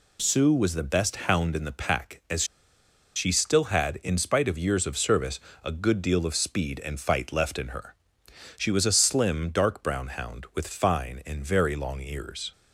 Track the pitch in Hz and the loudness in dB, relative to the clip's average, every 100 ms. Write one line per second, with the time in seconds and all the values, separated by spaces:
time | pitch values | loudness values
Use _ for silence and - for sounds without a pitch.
0 | _ - - 135 143 147 98 82 71 90 | _ -4 0 4 6 6 2 0 0 0
1 | 98 - - 90 85 80 76 67 - 76 | 0 -2 2 2 2 -2 -6 -6 -2 -2
2 | - - _ 82 - _ _ _ _ _ | -4 -20 _ -4 -4 _ _ _ _ _
3 | _ - 92 92 - 151 147 87 71 80 | _ -4 0 0 4 4 4 0 0 -4
4 | - 90 - 135 147 80 90 98 82 69 | -2 -2 2 2 2 0 2 2 0 -2
5 | - 98 65 - - - - 82 104 107 | 2 2 2 -8 -14 -12 -8 -2 0 2
6 | 90 90 82 - - 101 73 67 78 69 | 2 2 2 -2 -4 -4 -4 -6 -8 -6
7 | - 69 - 78 78 - 67 64 - _ | 0 -2 0 -2 -2 -4 -8 -10 -14 _
8 | _ _ - - - - - 98 107 95 | _ _ -20 -20 -20 -6 0 2 4 4
9 | - 135 110 78 82 82 104 - 80 67 | 4 2 2 0 0 2 0 0 -4 -4
10 | 65 - 58 58 - - - - 98 80 | -6 -8 -10 -12 -8 -8 -8 0 2 2
11 | 62 64 73 76 69 95 80 73 65 67 | -2 -10 -10 -8 0 2 2 0 -6 -6
12 | 67 71 - - - _ _ | -8 -8 -10 -12 -14 _ _